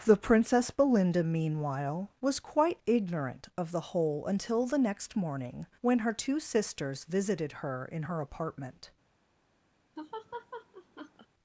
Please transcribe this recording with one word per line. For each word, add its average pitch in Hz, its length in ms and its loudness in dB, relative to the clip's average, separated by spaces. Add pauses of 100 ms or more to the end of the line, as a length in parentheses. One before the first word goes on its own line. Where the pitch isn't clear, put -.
The 208 140 8
Princess 240 540 4
Belinda, 190 500 4
meanwhile, 156 880 -2 (120)
was 269 180 0
quite - 480 0
ignorant 170 680 0
of 170 160 -4
the 175 200 -4
whole 156 340 0
until 226 400 0
the 277 140 0
next 214 360 -2
morning, 139 520 -4 (140)
when 247 180 4
her 220 140 -2
two 269 260 -4
sisters 151 640 -2
visited 180 480 -2 (100)
her 131 240 -6
in 160 180 -6
her 160 200 -4
apartment. 139 680 -8 (2500)